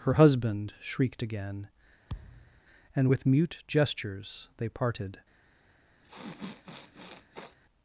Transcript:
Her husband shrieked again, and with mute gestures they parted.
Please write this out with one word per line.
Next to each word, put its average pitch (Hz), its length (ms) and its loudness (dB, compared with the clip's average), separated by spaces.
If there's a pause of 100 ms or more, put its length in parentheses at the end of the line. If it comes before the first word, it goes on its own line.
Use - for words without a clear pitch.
Her 135 120 0
husband 117 680 4
shrieked - 460 -4
again, 101 460 -8 (1200)
and 131 160 2
with 131 160 2
mute 139 440 2
gestures 104 800 -4 (100)
they 113 100 -6
parted. 107 520 -6 (2750)